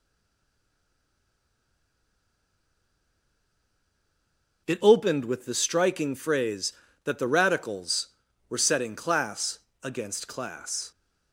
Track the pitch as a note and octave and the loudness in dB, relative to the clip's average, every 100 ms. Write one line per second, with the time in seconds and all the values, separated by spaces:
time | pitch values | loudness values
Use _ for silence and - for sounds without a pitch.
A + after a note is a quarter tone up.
0 | _ _ _ _ _ _ _ _ _ _ | _ _ _ _ _ _ _ _ _ _
1 | _ _ _ _ _ _ _ _ _ _ | _ _ _ _ _ _ _ _ _ _
2 | _ _ _ _ _ _ _ _ _ _ | _ _ _ _ _ _ _ _ _ _
3 | _ _ _ _ _ _ _ _ _ _ | _ _ _ _ _ _ _ _ _ _
4 | _ _ _ _ _ _ - F3 G3+ A#3 | _ _ _ _ _ _ -4 4 8 8
5 | G#3 D3 A#2 B2 - A#2+ - E3+ F#3 F#3 | 6 0 -2 -4 -4 -4 0 2 2 2
6 | D3 C3 D#3 C#3+ A#2 G2+ - - _ _ | -4 -4 -2 0 0 -2 -6 -10 _ _
7 | - C3+ B2 D#3 F#3 E3 A#2+ G2 F2 - | -8 -4 2 4 4 0 -4 -10 -4 -6
8 | - _ _ _ _ B2 - D3 A#2 G#2+ | -6 _ _ _ _ -2 0 0 -2 -6
9 | E3 E3 A#2+ G2 - - _ _ C3+ B2 | -2 -2 -2 -6 -8 -8 _ _ -8 -8
10 | G#2 - - - A#2 D#2 - - - _ | -8 -8 -10 -8 -8 -10 -10 -10 -10 _
11 | _ _ _ | _ _ _